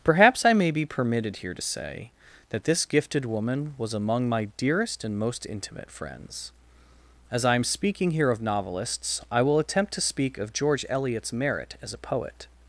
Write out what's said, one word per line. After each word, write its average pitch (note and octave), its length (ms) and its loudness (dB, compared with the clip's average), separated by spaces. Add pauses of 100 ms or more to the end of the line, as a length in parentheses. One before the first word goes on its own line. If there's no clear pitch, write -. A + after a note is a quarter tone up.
Perhaps G3+ 420 8
I A#3 80 8
may F#3 180 6
be D#3 140 0
permitted A#2 520 0
here F2+ 160 -8
to - 80 -10
say, D2 520 -8 (380)
that A2 140 -4
this E3 220 2
gifted C#3+ 400 0
woman B2 520 -2
was A2+ 160 -4
among A2+ 340 0
my A2+ 200 0 (100)
dearest E3+ 460 0
and G#2+ 140 -4
most A2+ 300 -2
intimate - 440 -10
friends. - 600 -12 (800)
As B2 140 0
I A#2+ 100 6
am B2 80 2
speaking F#3+ 480 0
here D#3 180 2
of A2+ 120 0
novelists, G2+ 880 -4
I A#2+ 120 2
will D3 180 4
attempt G3 340 0
to - 80 -6
speak - 360 -2
of A2 140 -6
George C#3+ 380 0
Eliot's B2+ 420 -2
merit A#2 500 -4
as G#2+ 120 -10
a - 40 -12
poet. - 500 -6 (200)